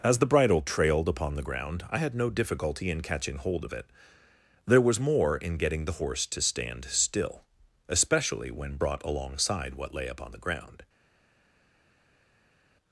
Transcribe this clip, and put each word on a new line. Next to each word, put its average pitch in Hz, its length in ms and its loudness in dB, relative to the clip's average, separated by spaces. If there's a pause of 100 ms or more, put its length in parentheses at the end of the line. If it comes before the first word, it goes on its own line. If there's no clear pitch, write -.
"As 120 140 6
the 120 80 6
bridle 123 360 6
trailed 78 460 2
upon 73 280 -2
the 73 80 -4
ground, 69 480 -6
I 113 80 -2
had 147 180 -2
no 120 140 0
difficulty 92 600 -2
in 80 120 -2
catching 73 360 -4
hold 90 280 -4
of - 80 -10
it. - 140 -10 (800)
There 127 140 10
was 120 180 4
more 120 380 2
in 85 200 -4
getting 78 280 0
the 85 140 -4
horse 69 280 -2
to - 140 -8
stand 60 440 -4
still - 580 -2 (460)
especially 64 600 0
when 71 240 -8
brought 71 300 -2
alongside 69 680 -4
what 67 200 -10
lay 65 140 -6
upon - 260 -12
the - 80 -18
ground. - 440 -8 (2000)